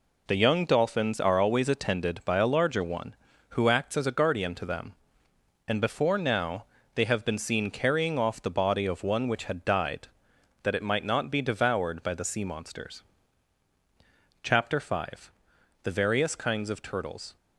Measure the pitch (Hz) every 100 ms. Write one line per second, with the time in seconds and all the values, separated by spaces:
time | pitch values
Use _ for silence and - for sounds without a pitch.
0 | _ _ - 98 113 170 170 127 113 113
1 | 110 107 98 92 101 120 127 139 - 92
2 | 87 85 - 92 113 147 170 117 87 82
3 | - - _ _ _ - 117 120 - 151
4 | 131 127 156 127 90 87 90 85 85 -
5 | _ _ _ _ _ _ - 107 110 -
6 | 151 196 160 107 85 87 - _ _ -
7 | 113 117 117 107 - 113 104 - 127 156
8 | 160 151 113 - 98 90 95 101 98 87
9 | 98 110 127 110 - 90 - 98 76 -
10 | - _ _ _ _ _ 101 98 104 104
11 | 95 123 147 143 131 107 120 113 85 82
12 | 92 85 90 107 95 80 - - - -
13 | _ _ _ _ _ _ _ _ _ _
14 | _ _ _ _ - 117 - 147 - 90
15 | - - - _ _ _ _ _ - 92
16 | 101 117 156 - 120 110 104 101 - 98
17 | 76 - - - _